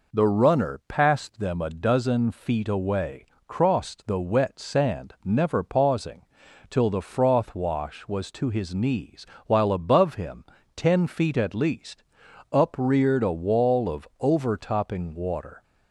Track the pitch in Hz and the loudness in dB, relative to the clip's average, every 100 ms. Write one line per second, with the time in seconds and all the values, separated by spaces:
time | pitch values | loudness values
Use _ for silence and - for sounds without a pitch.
0 | _ 107 107 101 131 165 80 69 _ - | _ 2 4 6 4 4 0 -6 _ 2
1 | 147 143 - - 98 87 80 82 110 127 | 2 2 -4 -6 -4 -4 -6 -2 0 2
2 | 123 120 117 - - 117 104 101 92 101 | 2 0 0 -2 -2 -2 0 -2 0 -2
3 | 80 67 _ _ _ - 175 156 - - | -2 -8 _ _ _ 0 2 2 -4 -14
4 | - 95 90 117 135 - - 143 143 76 | -6 -4 0 0 0 -6 -4 0 0 -2
5 | - - 95 117 170 107 92 131 139 127 | -10 -10 -2 0 0 -2 -2 0 2 0
6 | - - _ _ - - - 135 113 95 | -6 -14 _ _ -20 -20 -6 0 0 0
7 | - - 131 123 - 90 87 78 73 - | -4 0 4 2 0 -6 -4 -4 -6 -12
8 | - 98 95 - 135 107 90 95 127 117 | -8 -6 -6 -6 -4 -4 -4 -2 -2 -2
9 | - - - - - 110 104 95 85 143 | -6 -18 -20 -20 2 2 4 0 2 4
10 | 185 113 78 62 - _ _ - 165 180 | 4 -2 -10 -12 -20 _ _ -2 2 2
11 | 170 - 165 135 101 101 160 - - - | 0 0 0 0 -2 -2 -2 -4 -12 -20
12 | _ _ - - - 135 160 - 127 135 | _ _ -20 -20 -2 2 2 0 2 4
13 | 135 131 107 82 90 113 123 127 107 76 | 4 2 0 0 0 2 2 2 0 -6
14 | - _ 131 160 127 104 - 107 101 98 | -10 _ 0 0 0 -4 -2 -4 -2 -6
15 | 85 80 90 82 - - _ _ _ | -6 -6 -6 -6 -8 -20 _ _ _